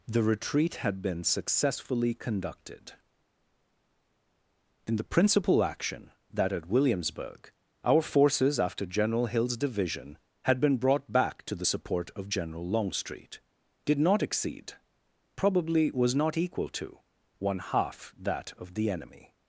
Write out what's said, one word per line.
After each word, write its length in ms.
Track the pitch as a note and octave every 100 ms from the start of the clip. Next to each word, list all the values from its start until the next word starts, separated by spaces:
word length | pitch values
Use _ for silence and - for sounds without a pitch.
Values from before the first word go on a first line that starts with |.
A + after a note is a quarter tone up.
| -
The 160 | A2+
retreat 520 | A2 G#2+ - C#3+ E3
had 260 | - A2+ G2
been 220 | F#2+ E2+
successfully 880 | F2 G2+ - - C#3+ - - B2 A#2+
conducted. 800 | A#2 - G#2 F2 - - - - - _ _ _ _ _ _ _ _ _ _ _ _ _ _ _ _ _ _ -
In 80 |
the 80 | A2
principal 600 | - - G3+ G3+ F3+ C#3
action, 480 | E2+ - - - - _ _
that 180 | G#2+ F#2+
at 140 | F#2+
Williamsburg, 840 | E2 A#2 C#3+ F#2+ E2 - A#1+ - - _ _ _
our 180 | A2 D3+
forces, 580 | D#3 C#3+ C#3+ - C3+ C#3
after 260 | F2+ -
General 420 | F#2 F#2 G#2+ A2+ A#2+
Hill's 300 | A#2 B2 A#2
division 600 | C#3 G#2 F2+ - C2 D2+ _ _
had 160 | - C3
been 180 | C#3+ C3
brought 340 | C3 C#3 -
back 320 | B2 G2 -
to 100 | -
the 120 | F#2
support 460 | F2+ F#2+ - F2+ E2+
of 140 | - G2
General 400 | G2 E2 D#2+ F2
Longstreet, 720 | A2 G2+ - - - - - _ _ _ _ -
did 120 | C#3+
not 240 | D#3+ G3+
exceed, 520 | E3+ - F2 A1 - - _ _ _ _ _ -
probably 560 | G3 F#3 D#3+ D#3+ D#3
was 200 | B2+ B2
not 240 | C3+ D#3 E3
equal 320 | F3 - D2+
to, 300 | - D#2 - _ _ _ _
one 200 | G2 F#2+
half 540 | - B2 D2+ - - -
that 360 | F#2+ D2 - -
of 160 | F2+
the 180 | F2+ A2
enemy. 440 | F2 C#2 C#2+ - _